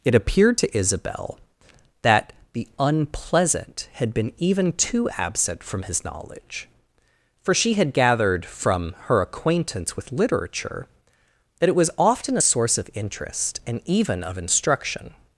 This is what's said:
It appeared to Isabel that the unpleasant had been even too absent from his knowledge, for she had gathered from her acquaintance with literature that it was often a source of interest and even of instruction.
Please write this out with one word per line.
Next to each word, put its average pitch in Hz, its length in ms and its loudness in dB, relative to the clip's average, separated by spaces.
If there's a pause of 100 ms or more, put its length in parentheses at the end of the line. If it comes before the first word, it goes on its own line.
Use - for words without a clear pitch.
It 120 120 2
appeared 208 420 4
to - 200 -2
Isabel - 600 -4 (640)
that 107 300 4 (220)
the 113 140 -6 (100)
unpleasant 156 1160 0
had 113 200 -2
been 110 240 0
even 185 340 0
too - 460 -2
absent 90 440 -4
from 95 220 -8
his 90 200 -6
knowledge, - 640 -12 (760)
for 185 120 2
she 233 180 2
had 185 200 2
gathered 113 520 4
from 87 500 -2 (100)
her 110 160 2
acquaintance 156 760 -2
with - 160 -10
literature - 760 -4 (720)
that 170 100 4
it 180 60 2
was 165 220 4
often 240 400 2
a 170 60 2
source - 380 2
of 104 160 -6
interest - 720 -8
and 117 180 -4
even 170 400 0
of 90 120 -8
instruction. - 760 -2 (240)